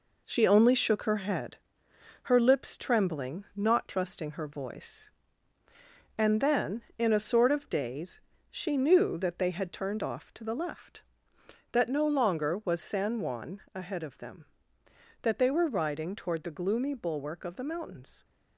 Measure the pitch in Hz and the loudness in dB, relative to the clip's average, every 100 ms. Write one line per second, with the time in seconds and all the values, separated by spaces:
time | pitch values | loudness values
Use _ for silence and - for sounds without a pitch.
0 | _ _ - - 202 202 233 254 - 208 | _ _ -6 2 6 8 8 4 2 0
1 | - 214 190 175 123 - _ _ _ _ | 0 -2 -2 -4 -4 -14 _ _ _ _
2 | - - - 247 233 269 - - - 233 | -20 -20 2 4 6 4 0 -12 0 2
3 | 185 151 131 170 202 196 208 233 - 190 | 2 0 -4 -6 -10 -2 2 2 0 -4
4 | 185 - 151 147 151 147 131 - - - | -4 -6 -8 -6 -8 -6 -8 -10 -14 -18
5 | - _ _ _ _ _ _ - - - | -20 _ _ _ _ _ _ -20 -20 -20
6 | _ - 214 214 269 269 131 226 - - | _ 0 2 4 2 2 0 -4 -10 -2
7 | 233 214 - 233 247 285 - 156 120 135 | 2 2 2 4 4 2 0 -2 -2 -6
8 | 175 - _ _ _ - - 285 277 349 | -8 -12 _ _ _ -8 -2 0 4 4
9 | 160 165 180 - 180 170 185 - 196 214 | 4 0 -4 0 -2 -2 -6 -4 -4 -2
10 | 147 127 - - 220 240 339 - - - | -4 -6 -10 -10 -6 -4 -6 -8 -18 -20
11 | _ _ _ _ - - _ 233 233 277 | _ _ _ _ -20 -20 _ 0 0 0
12 | 302 294 226 165 151 190 185 170 - 196 | 2 2 2 2 -2 -2 -2 -2 -2 -2
13 | 202 233 156 123 113 202 - 190 170 185 | -2 -2 -4 -4 -8 -12 -12 -12 -8 -6
14 | 151 _ 120 95 - _ _ _ _ _ | -8 _ -14 -14 -20 _ _ _ _ _
15 | - _ 233 214 254 294 330 220 156 147 | -20 _ -4 2 2 2 0 0 -2 -2
16 | 160 202 - 165 165 151 180 226 277 262 | -6 -6 -4 -4 -4 -4 -2 0 -2 -4
17 | 170 151 143 170 175 185 269 339 - 165 | -4 -4 -6 -8 -10 -8 -6 -6 -8 -12
18 | 131 - _ _ _ | -18 -20 _ _ _